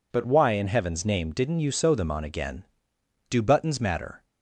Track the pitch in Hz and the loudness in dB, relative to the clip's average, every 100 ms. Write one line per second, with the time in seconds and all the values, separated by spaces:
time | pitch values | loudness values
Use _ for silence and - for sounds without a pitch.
0 | _ 120 120 147 139 104 101 117 90 82 | _ -4 4 4 4 2 0 0 0 -2
1 | 107 98 80 78 131 165 147 - 165 135 | -2 0 -2 -2 -2 0 -2 0 0 2
2 | 80 76 76 80 69 76 - _ _ _ | 0 -4 -6 -6 -6 -8 -18 _ _ _
3 | _ _ _ 123 107 147 160 131 110 82 | _ _ _ -2 4 2 2 -2 -2 -2
4 | - - _ _ | -8 -16 _ _